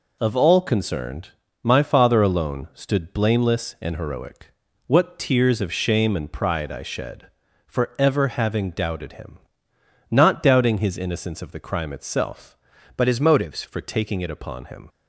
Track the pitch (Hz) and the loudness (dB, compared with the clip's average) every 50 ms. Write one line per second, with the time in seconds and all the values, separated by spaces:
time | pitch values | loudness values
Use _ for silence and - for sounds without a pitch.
0 | _ _ _ _ 120 110 101 127 135 160 180 185 180 - 120 104 90 - - 69 | _ _ _ _ -4 -2 2 4 4 6 6 4 4 2 0 0 0 -2 -6 -6
1 | 62 62 67 82 - - _ _ _ _ _ _ - 113 123 139 151 - - 135 | -6 -6 -8 -10 -12 -14 _ _ _ _ _ _ 0 2 2 2 2 2 4 4
2 | 123 120 120 110 104 98 90 87 80 73 69 69 69 - _ - - - 110 95 | 4 6 6 4 4 4 2 0 -2 -2 -4 -8 -10 -12 _ -20 -4 -2 -2 -2
3 | 82 82 _ 104 104 107 117 120 120 120 117 117 - - - _ - 85 82 78 | -2 -4 _ 0 2 2 2 2 2 2 0 -2 -4 -12 -14 _ -8 -6 -6 -4
4 | 82 73 67 62 65 67 - _ - _ _ _ _ _ _ _ _ - 127 170 | -6 -6 -6 -8 -10 -12 -16 _ -20 _ _ _ _ _ _ _ _ 2 2 2
5 | 180 - - - - - 131 123 127 127 123 110 107 87 - - - - 107 110 | 2 0 -10 -14 -4 0 2 2 4 2 2 0 -2 -6 -4 -4 -2 0 2 2
6 | 110 110 101 85 73 73 - - 107 92 85 78 76 69 71 62 71 - - - | 2 0 0 -2 -4 -6 -6 -4 -2 -2 -2 -2 -4 -6 -8 -10 -10 -12 -10 -10
7 | 67 60 - - - _ _ _ _ _ _ _ _ _ - 127 120 - - - | -10 -12 -12 -16 -20 _ _ _ _ _ _ _ _ _ -2 -2 -2 -2 0 0
8 | 139 139 131 143 139 131 - - 113 110 104 107 98 92 82 - 87 82 82 76 | 0 2 2 2 -2 -2 0 -2 -2 0 0 -2 -4 -4 -4 -4 -4 -4 -4 -6
9 | 71 67 - - - - - - _ _ _ _ _ _ _ _ _ _ _ _ | -10 -12 -14 -16 -18 -18 -20 -20 _ _ _ _ _ _ _ _ _ _ _ _
10 | _ _ 113 127 151 190 - - - 139 131 131 123 120 110 95 107 98 85 90 | _ _ 4 4 6 4 4 4 4 4 6 6 4 2 0 2 0 -2 -2 -4
11 | 92 90 87 - - 90 82 - 80 76 - 78 - - - 87 80 76 69 69 | -4 -4 -6 -6 -6 -10 -8 -10 -12 -12 -12 -14 -8 -6 -6 -6 -4 -6 -8 -12
12 | - - - 135 - - - - - - _ _ _ _ _ _ _ _ _ - | -12 -6 -4 -2 -4 -4 -6 -16 -20 -20 _ _ _ _ _ _ _ _ _ 0
13 | 123 123 120 117 143 160 156 123 95 78 69 - - _ - 90 - - - 117 | 0 0 2 2 4 4 4 4 2 -4 -8 -14 -16 _ -10 -10 -10 -4 -4 -4
14 | 107 - 104 92 90 80 78 _ - - 64 64 62 - - - - - _ _ | -2 -2 -4 -4 -4 -6 -8 _ -10 -10 -10 -12 -12 -14 -16 -18 -18 -20 _ _
15 | _ | _